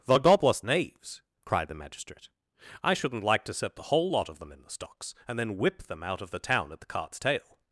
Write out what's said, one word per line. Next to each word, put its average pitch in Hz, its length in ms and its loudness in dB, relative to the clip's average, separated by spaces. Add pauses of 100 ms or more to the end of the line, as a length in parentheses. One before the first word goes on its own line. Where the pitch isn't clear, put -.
"The 131 140 6
godless 143 460 6
knaves!" - 580 -4 (220)
cried 80 240 -2
the 92 60 -10
magistrate. - 560 -16 (540)
"I 185 100 2
shouldn't 123 300 -2
like 107 220 4
to - 80 -8
set - 220 -6
the - 80 -16
whole 165 280 0
lot 113 180 0
of 82 100 -14
them 73 140 -16
in 69 100 -20
the - 80 -20
stocks, - 440 -14 (120)
and 120 120 -6
then 110 200 -4
whip 165 260 -2
them 82 200 -10
out 92 180 -4
of 95 80 -12
the 90 100 -8
town 98 320 0
at 80 80 -16
the - 60 -20
cart's - 340 -8
tail." - 380 -4 (140)